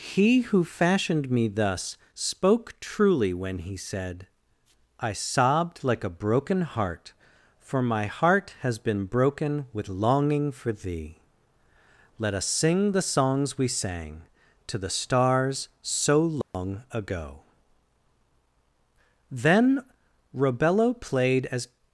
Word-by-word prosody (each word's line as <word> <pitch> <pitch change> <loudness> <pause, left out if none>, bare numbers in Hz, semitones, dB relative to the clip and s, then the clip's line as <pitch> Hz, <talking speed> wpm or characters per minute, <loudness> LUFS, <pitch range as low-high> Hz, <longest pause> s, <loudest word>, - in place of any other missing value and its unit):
He 225 +6 +4
who 205 -7 +2
fashioned 175 -4 +1
me 120 -2 +2
thus 100 -4 -2 0.2
spoke 225 +5 +1
truly 175 - +2
when 95 0 -6
he 95 +4 -10
said 95 -1 -8 0.7
I - - -3
sobbed 160 +7 +1
like 120 -4 0
a 105 - -3
broken 120 - 0
heart, 105 - -5 0.5
for 130 -1 -3
my 110 -4 -1
heart 175 - +2
has 120 -4 -2
been 105 -3 -2
broken 140 - 0
with 105 -2 -7
longing 140 +8 +1
for 125 -3 -5
thee. 85 -7 -10 1.0
Let 105 -2 -2
us 95 -2 -2
sing 190 +6 +3
the 190 - +2
songs 140 -3 +1
we 130 -2 +1
sang 85 -10 -5 0.4
to - - -5
the - - -7
Stars 130 +1 +1
so 145 0 +3
long 100 - -5
ago." 90 -11 -8 1.9
Then 220 - +4 0.5
Robello 155 - +3
played 130 - 0
as 125 -1 -5
130 Hz, 120 wpm, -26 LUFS, 100-160 Hz, 1.9 s, He